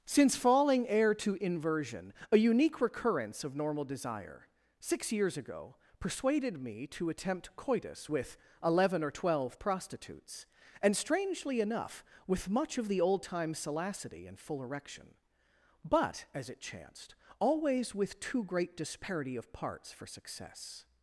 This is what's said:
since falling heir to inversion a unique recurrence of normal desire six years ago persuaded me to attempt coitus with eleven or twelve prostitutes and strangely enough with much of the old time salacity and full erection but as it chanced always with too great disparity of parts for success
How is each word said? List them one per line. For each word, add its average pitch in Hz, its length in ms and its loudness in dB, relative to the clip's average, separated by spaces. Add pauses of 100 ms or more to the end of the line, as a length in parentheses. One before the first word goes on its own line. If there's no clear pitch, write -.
since 285 300 6
falling 262 520 6
heir 214 280 4
to 214 200 0
inversion 151 760 -2 (180)
a 214 60 10
unique 233 440 6
recurrence 180 640 0
of 139 120 -6
normal 147 300 -2
desire 110 600 -8 (320)
six - 320 -4
years 202 260 0
ago 92 380 -10 (240)
persuaded 254 600 0
me 123 280 -8
to 170 220 -4
attempt 180 460 -6
coitus - 540 -4
with 156 300 -2 (260)
eleven 175 400 4
or 143 80 -2
twelve 143 480 0
prostitutes - 880 -6 (360)
and 208 140 6
strangely 320 640 0
enough 208 440 -4 (220)
with 185 240 0
much 262 280 0
of 226 100 -2
the 190 140 2
old 190 220 4
time 165 300 -4
salacity 156 760 -6
and 92 120 -14
full 139 240 -6
erection - 520 -10 (680)
but - 500 0
as 131 160 -6
it - 120 -14
chanced - 540 -14 (260)
always 269 520 2
with 196 280 -2
too 233 240 -2
great 175 320 -2
disparity 147 580 -4
of - 180 -6
parts - 380 -8
for - 160 -14
success - 800 -14 (160)